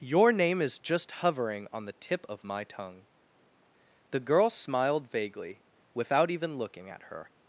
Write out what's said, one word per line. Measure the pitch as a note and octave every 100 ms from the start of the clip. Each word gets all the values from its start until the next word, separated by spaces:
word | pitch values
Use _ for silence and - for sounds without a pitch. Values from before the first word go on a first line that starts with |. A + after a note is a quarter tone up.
"Your | B2+ D#3+ A3+
name | A3 E3+ F#3
is | C#3+ -
just | - E3+ -
hovering | - F3 C#3 A2+ G#2 G2+
on | A2+
the | G#2
tip | - - F2+ -
of | G#2
my | G2+ G2+
tongue." | G#2 - F#2+ F#2 _ _ _ _ _ _ _ _ _ _ _
The | C#3
girl | B2 D#3+ A3+
smiled | - - C3 C3+ D3+ C3
vaguely, | A#2 G#2 G#2 F2 F#2+ _ _ _
without | A#2+ A#2 C#3 E3
even | F3 E3 C#3+
looking | G#2+ F2+ F#2
at | F2+
her. | - D#2+ D#2 _